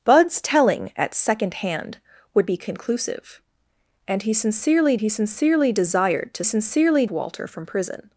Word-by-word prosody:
Bud's 325 +8 +6
telling 295 0 +2
at - - -2
second 215 -5 -1
hand 200 +5 -6 0.3
would 200 -2 +3
be 185 - -1
conclusive. 240 - -6 0.7
And 195 0 -2
he 220 +1 -1
sincerely 240 +7 +2
he 215 0 -1
sincerely 240 +7 +1
desired 190 +2 0
to 175 - -5
sincerely 245 - +2
Walter 165 0 -6
from 165 -2 -13
prison. 195 +3 -6
220 Hz, 140 wpm, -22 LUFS, 195-280 Hz, 0.7 s, Bud's